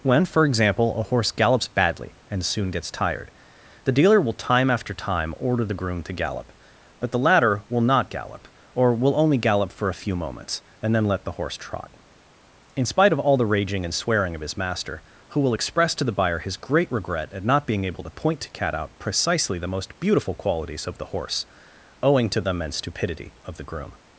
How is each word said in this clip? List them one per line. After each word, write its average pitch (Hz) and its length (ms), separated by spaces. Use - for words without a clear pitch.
When 131 220
for 160 200
example 113 540
a 110 40
horse 120 280
gallops 113 360
badly 82 480
and 98 160
soon 95 260
gets 85 200
tired, 87 400
the - 80
dealer 180 300
will 117 120
time 127 360
after 120 240
time 82 440
order 123 280
the 104 80
groom 90 300
to 95 100
gallop; 71 380
but 120 120
the 123 80
latter 123 500
will 120 120
not 123 280
gallop 52 380
or 123 180
will 123 220
only 156 220
gallop 104 340
for 101 180
a 90 40
few 95 220
moments 69 460
and 113 140
then 110 100
let 98 200
the 90 80
horse - 240
trot - 340
in 131 100
spite 190 260
of 147 80
all 139 180
the 123 80
raging 101 380
and 87 100
swearing 101 400
of 78 80
his 76 140
master, 90 460
who - 100
will 131 140
express 160 440
to - 80
the 123 80
buyer 90 260
his 92 180
great 156 360
regret 85 420
at 95 100
not 135 220
being 101 180
able 90 200
to 78 60
point) - 300
to - 100
cat 85 240
out 78 240
precisely 110 600
the 87 100
most 92 320
beautiful 165 340
qualities 78 540
of 87 100
the - 80
horse - 400
owing 131 280
to 113 100
the. 98 120
immense 80 260
stupidity - 560
of - 140
the - 60
groom. 71 320